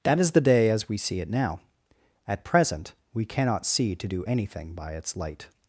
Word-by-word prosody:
That 145 +5 +4
is 180 -3 +4
the 165 - +6
day 125 -5 +6
as 110 0 -1
we 105 - -3
see 95 -3 -3
it 90 - -7
now. 125 +4 -1 0.7
At 100 - -5
present 160 - +2 0.2
we 115 -2 -3
cannot 115 -5 -1
see 110 -8 +2
to 95 - -8
do 95 -2 -5
anything 100 -7 -4
by 80 -2 -11
its 80 - -6
light. 75 -1 -9
110 Hz, 210 wpm, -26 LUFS, 90-125 Hz, 0.7 s, the